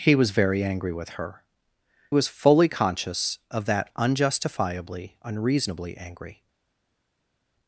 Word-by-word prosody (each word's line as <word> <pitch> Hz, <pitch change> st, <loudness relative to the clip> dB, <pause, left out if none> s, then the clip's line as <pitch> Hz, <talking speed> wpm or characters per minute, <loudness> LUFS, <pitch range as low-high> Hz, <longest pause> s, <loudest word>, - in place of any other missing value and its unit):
He 150 Hz, -2 st, +7 dB
was 130 Hz, -6 st, +3 dB
very 100 Hz, -1 st, +2 dB
angry 95 Hz, -2 st, -4 dB
with 85 Hz, 0 st, -9 dB
her -, -, -10 dB, 0.7 s
was 145 Hz, -2 st, +3 dB
fully 155 Hz, +4 st, +6 dB
conscious 90 Hz, -5 st, -2 dB
of 110 Hz, -2 st, -5 dB
that 100 Hz, -3 st, -1 dB
unjustifiably, 100 Hz, -, -2 dB
unreasonably 110 Hz, -, -3 dB
angry. 90 Hz, -1 st, -15 dB
100 Hz, 110 wpm, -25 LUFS, 90-135 Hz, 0.7 s, He